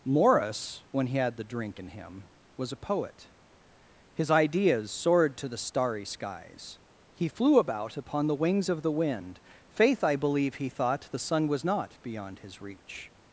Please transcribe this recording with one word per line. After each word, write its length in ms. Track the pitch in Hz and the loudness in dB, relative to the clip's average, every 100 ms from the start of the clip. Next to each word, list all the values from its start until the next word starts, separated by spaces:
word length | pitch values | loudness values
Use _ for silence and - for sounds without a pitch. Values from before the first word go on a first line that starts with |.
Morris 800 | 135 147 220 196 107 110 - - - | 2 6 6 6 2 -6 -10 -14 -6
when 180 | 135 127 | -2 0
he 100 | 135 | 0
had 200 | 123 113 | 0 -2
the 60 | |
drink 360 | 107 120 107 98 | -8 -6 -6 -8
in 120 | 92 | -14
him 360 | 98 87 95 98 _ _ - | -14 -14 -16 -18 _ _ -8
was 140 | 127 | -8
a 60 | - | -8
poet. 540 | - 196 113 - - _ _ _ _ _ - - - | -4 -4 -4 -12 -20 _ _ _ _ _ -20 -20 -12
His 160 | - 156 | -4 4
ideas 600 | 160 156 170 196 120 107 | 4 4 4 4 2 -2
soared 460 | - 170 175 156 131 | -2 4 6 4 0
to 120 | 135 | -8
the 80 | 117 | -8
starry 480 | - 135 127 107 | -4 -2 0 -2
skies; 760 | 98 - 101 87 87 87 - - _ _ _ | -8 -10 -10 -10 -16 -18 -20 -20 _ _ _
he 140 | - 165 | -6 -6
flew 320 | - 269 277 | 2 6 6
about 380 | 165 107 110 - | 4 -4 -6 -10
upon 320 | - 147 151 | -4 0 0
the 100 | 143 | 2
wings 300 | 160 196 185 | 2 2 0
of 140 | 165 | 0
the 100 | 156 | 0
wind; 480 | 151 160 110 90 90 - - _ | 0 0 -2 -8 -16 -20 -20 _
faith 380 | - 233 262 | 2 2 4
I 100 | 160 | 0
believe 400 | 143 147 143 139 | 2 0 0 0
he 140 | - 135 | -2 -8
thought 400 | - 123 139 - | -2 -2 -2 -6
the 80 | - | -8
sun 300 | - 156 156 | -2 0 0
was 160 | 143 | 0
not 360 | 160 202 101 - | -2 -2 -4 -12
beyond 380 | 123 113 98 95 | -10 -10 -10 -12
his 220 | 101 - | -16 -14
reach. 500 | 101 95 - - - _ _ | -14 -16 -16 -16 -16 _ _